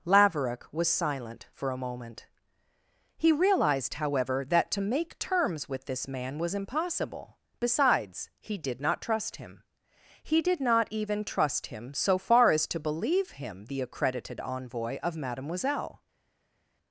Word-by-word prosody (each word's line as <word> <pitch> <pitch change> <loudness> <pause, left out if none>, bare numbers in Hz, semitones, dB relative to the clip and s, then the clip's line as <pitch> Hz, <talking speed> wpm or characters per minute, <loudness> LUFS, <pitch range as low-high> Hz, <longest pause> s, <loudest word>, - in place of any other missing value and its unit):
Laverick 170 -10 +4
was 170 +1 +2
silent 135 -8 -1
for 135 - -4
a 130 - -3
moment. 125 -2 -8 0.9
He 325 0 +5
realized, 295 - +3
however, 135 -3 0
that 170 +5 +3
to 200 - 0
make 270 +12 -2
terms 315 - 0
with 135 -1 -5
this 130 -1 -4
man 130 +2 -5
was 170 +3 -1
impossible. 305 - -3 0.2
Besides, 240 - +2
he 210 -1 -6
did 135 -7 -5
not 145 - 0
trust 220 -1 -1
him. - - -15 0.6
He 320 +1 +3
did 360 +1 +1
not 230 -4 +4
even 210 -1 -2
trust 150 -8 0
him 120 +6 -10
so 185 +6 +3
far 235 +6 +6
as 155 0 +4
to 165 - -3
believe 170 - 0
him 100 -7 -10
the 135 +2 -4
accredited 130 0 -3
envoy 125 -3 -5
of 175 -1 -1
Mademoiselle. 160 - -3
155 Hz, 145 wpm, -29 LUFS, -, 0.9 s, far